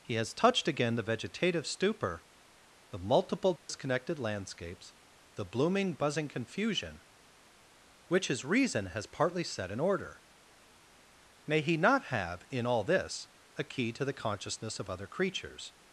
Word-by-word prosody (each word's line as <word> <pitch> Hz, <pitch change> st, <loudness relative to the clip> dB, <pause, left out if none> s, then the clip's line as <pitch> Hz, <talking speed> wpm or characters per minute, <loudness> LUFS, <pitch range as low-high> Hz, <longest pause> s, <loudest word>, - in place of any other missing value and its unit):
He 120 Hz, -, -4 dB
has 115 Hz, -1 st, -1 dB
touched 245 Hz, -1 st, +5 dB
again 125 Hz, -8 st, +2 dB
the 115 Hz, -, -1 dB
vegetative 155 Hz, +8 st, 0 dB
stupor, 210 Hz, +3 st, -1 dB, 0.6 s
the -, -, -10 dB
multiple 185 Hz, -, +3 dB
disconnected 135 Hz, -1 st, -3 dB
landscapes, 95 Hz, -6 st, -7 dB, 0.4 s
the 105 Hz, -, -6 dB
"blooming 175 Hz, -, +1 dB
buzzing 145 Hz, +1 st, -1 dB
confusion" 140 Hz, -, -3 dB, 1.1 s
which 185 Hz, +2 st, +3 dB
his 130 Hz, -5 st, -1 dB
reason 135 Hz, -, +3 dB
has 105 Hz, +3 st, -6 dB
partly 170 Hz, +4 st, 0 dB
set -, -, -5 dB
in -, -, -6 dB
order. -, -, -1 dB, 1.2 s
May 155 Hz, +1 st, +3 dB
he 165 Hz, +2 st, +2 dB
not 260 Hz, -, +6 dB
have 90 Hz, -9 st, -3 dB
in 120 Hz, -3 st, -2 dB
all 120 Hz, 0 st, +2 dB
this -, -, 0 dB, 0.3 s
a -, -, -2 dB
key 120 Hz, -3 st, -3 dB
to 140 Hz, -, -3 dB
the 140 Hz, -1 st, -3 dB
consciousness 110 Hz, 0 st, -4 dB
of 100 Hz, -, -8 dB
other 95 Hz, +2 st, -7 dB
creatures? 185 Hz, -, -4 dB
135 Hz, 145 wpm, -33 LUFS, 110-180 Hz, 1.2 s, not